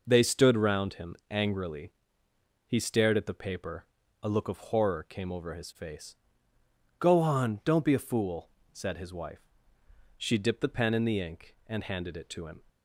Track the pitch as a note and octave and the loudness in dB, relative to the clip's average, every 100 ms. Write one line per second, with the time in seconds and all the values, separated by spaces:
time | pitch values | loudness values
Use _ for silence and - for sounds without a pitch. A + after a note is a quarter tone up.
0 | - B2 A#2 - C3 A2+ G#2+ G2 G2 - | 6 6 6 6 6 6 4 2 -2 -6
1 | F2 - _ G#2 G#2 F#2+ F2+ D2 F2+ _ | -12 -14 _ -2 0 -2 -4 -8 -12 _
2 | _ _ _ _ _ _ _ A#2 - A#2 | _ _ _ _ _ _ _ -2 0 2
3 | A2 G#2 G2 F#2 G2+ F2+ E2 E2 _ _ | 4 2 -2 -8 -8 -8 -8 -12 _ _
4 | _ _ G#2+ G#2 G2+ F#2+ - A2+ G#2 E2 | _ _ -2 0 -2 -8 -2 0 2 0
5 | - - F#2 F2+ E2+ E2 F2 - E2 D2+ | -8 -10 -8 -8 -8 -12 -14 -12 -12 -12
6 | - _ _ _ _ _ _ _ _ _ | -16 _ _ _ _ _ _ _ _ _
7 | F3 F3 D#3+ C3+ A#2+ G#2 - D#3+ D3+ C3+ | 4 4 4 2 0 -2 2 2 4 2
8 | - A#2+ G2 E2 - _ _ - G2 E2+ | 2 -2 -2 -6 -10 _ _ -10 -8 -6
9 | F2+ F2+ D#2 - _ _ _ _ _ - | -10 -10 -10 -12 _ _ _ _ _ -20
10 | - _ - A2+ A2+ A2 C#3+ - A2+ A2+ | -20 _ -2 0 0 -2 -4 -2 0 0
11 | A#2 G#2 E2+ E2 - _ - A2 - F#2 | 0 -2 -4 -10 -18 _ -8 -8 -4 -6
12 | F2 E2 - - D#2+ F2 _ _ | -6 -10 -12 -12 -12 -14 _ _